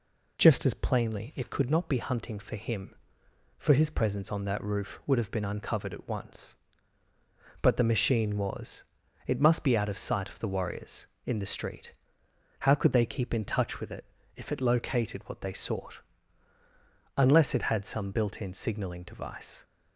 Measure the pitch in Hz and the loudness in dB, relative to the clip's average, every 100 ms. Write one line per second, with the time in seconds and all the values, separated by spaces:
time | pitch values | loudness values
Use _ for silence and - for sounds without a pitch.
0 | _ _ _ - 165 - 131 - - 127 | _ _ _ 6 6 8 2 0 0 0
1 | 113 107 107 - - - 123 156 - 127 | 0 -4 -6 -8 -6 -2 0 0 0 -4
2 | - 123 - 104 - 110 - 104 95 - | -2 -4 -4 -10 -8 -8 -6 -6 -8 -16
3 | _ _ _ _ _ _ - 135 156 - | _ _ _ _ _ _ 4 4 4 2
4 | 110 101 95 101 101 98 101 101 101 - | 0 0 -4 -4 -2 -4 -2 -2 -4 -8
5 | - 123 110 110 104 104 - 110 98 98 | 0 0 0 -2 -2 -4 -2 -4 -4 -8
6 | - 107 - - - - _ _ _ _ | -6 -6 -6 -14 -14 -18 _ _ _ _
7 | _ _ _ _ - - 131 117 117 113 | _ _ _ _ -20 2 2 4 2 2
8 | - 120 107 101 98 - 117 - - _ | 2 2 2 0 -2 -4 -10 -12 -18 _
9 | _ _ - 127 151 165 139 113 104 98 | _ _ -4 4 4 4 4 2 2 -2
10 | - 104 92 - 104 95 90 87 - - | 0 0 -2 -6 -2 -2 -2 -6 -8 -10
11 | - _ - 110 98 - 107 - - - | -10 _ -4 -2 -2 -4 -6 -8 -16 -18
12 | _ _ _ _ _ _ - 143 147 123 | _ _ _ _ _ _ 2 4 4 4
13 | 120 - 123 113 104 - 120 - 107 98 | 2 -2 -2 -2 0 -2 -2 -4 -8 -8
14 | - _ _ - - 147 127 120 - 123 | -12 _ _ -14 -8 -2 2 2 0 -2
15 | 117 120 - - 98 - - 113 - - | -2 -6 -10 -8 -6 -4 -2 -4 -6 -18
16 | _ _ _ _ _ _ _ _ _ _ | _ _ _ _ _ _ _ _ _ _
17 | _ - 135 156 147 123 - 110 - 113 | _ 2 6 6 6 0 0 -2 -2 -4
18 | 98 104 104 - 98 90 - 107 95 87 | -2 -2 -2 -4 -6 -2 -2 -2 -4 -6
19 | 90 - - - - - - _ _ | -10 -10 -10 -8 -12 -12 -16 _ _